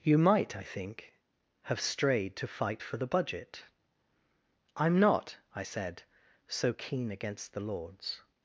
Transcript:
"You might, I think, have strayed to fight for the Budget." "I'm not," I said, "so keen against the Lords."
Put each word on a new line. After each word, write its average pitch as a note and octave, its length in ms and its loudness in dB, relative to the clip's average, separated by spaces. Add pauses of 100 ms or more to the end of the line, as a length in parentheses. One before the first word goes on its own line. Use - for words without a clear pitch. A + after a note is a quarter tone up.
"You D3+ 140 8
might, F#3 380 4
I G2+ 80 -8
think, - 500 -10 (500)
have B2 160 -2
strayed A2+ 580 0
to B2 100 -6
fight A2 360 -4
for - 140 -8
the B2+ 100 -2
Budget." - 600 -2 (1080)
"I'm E3 220 4
not," F#3+ 400 4 (160)
I G2 120 -6
said, F#2 400 -6 (420)
"so - 260 0
keen A#2+ 420 -4
against G2+ 420 -8
the G2+ 80 -6
Lords." F#2+ 600 -6 (220)